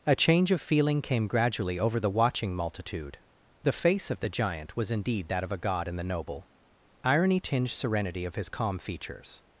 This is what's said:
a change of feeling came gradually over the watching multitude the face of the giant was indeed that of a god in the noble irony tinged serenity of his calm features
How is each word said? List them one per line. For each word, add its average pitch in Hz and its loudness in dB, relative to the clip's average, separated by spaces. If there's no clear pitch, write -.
a 143 4
change 170 4
of 175 4
feeling 147 2
came 113 0
gradually 113 2
over 110 2
the 104 2
watching 107 2
multitude 82 -6
the 139 2
face 190 2
of 117 -2
the 110 -2
giant 87 -2
was 107 -2
indeed 107 -2
that 92 0
of 90 -6
a 95 -4
god 90 -2
in 87 -4
the 87 -4
noble 85 -4
irony 180 4
tinged 127 0
serenity 98 -2
of 87 -4
his 101 -4
calm 98 -2
features - -10